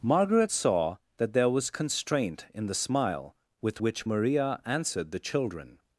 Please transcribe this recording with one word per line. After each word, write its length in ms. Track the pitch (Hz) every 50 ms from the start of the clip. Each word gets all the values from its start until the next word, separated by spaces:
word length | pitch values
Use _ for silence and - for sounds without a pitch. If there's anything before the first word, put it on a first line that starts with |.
| -
Margaret 480 | 117 147 180 196 196 220 226 220 208
saw 480 | - - - 131 95 87 80 80 90 - _ _ _
that 160 | - 117 113 107
there 160 | 127 123 123
was 220 | 127 135 127 -
constraint 760 | - - 156 143 - - - - 151 143 120 87 78 - - - -
in 120 | 107 107
the 80 | 101 95
smile 600 | - - - 127 139 131 98 85 69 67 71 _ _ _ _ _ _
with 200 | - 110 107 -
which 280 | 110 113 110 - -
Maria 540 | 110 107 107 107 123 143 147 135 135 127 - _
answered 460 | 113 131 160 165 - - 95 82 78
the 80 | 85 92
children. 580 | - - - 143 131 110 87 82 69 62 - _ _ _ _